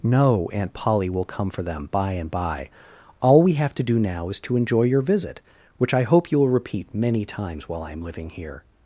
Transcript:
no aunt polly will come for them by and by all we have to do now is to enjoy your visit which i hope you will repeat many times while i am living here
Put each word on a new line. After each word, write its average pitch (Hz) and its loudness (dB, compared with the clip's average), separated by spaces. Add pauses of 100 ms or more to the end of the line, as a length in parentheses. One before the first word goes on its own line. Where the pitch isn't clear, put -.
no 117 4
aunt 101 -4
polly 101 0
will 92 -2
come 98 -4
for - -8
them 80 -6
by 98 0
and 82 -6
by 82 -6 (500)
all 139 8
we 180 2
have 147 -2
to 131 -2
do 117 2
now 90 -2
is 101 -6
to - -4
enjoy 117 2
your 127 2
visit 135 -2 (360)
which - 0
i 131 4
hope 165 4
you 151 2
will 139 4
repeat 120 -2
many 113 0
times 87 -8
while 82 -6
i 78 -12
am 80 -10
living 82 -10
here 73 -14 (220)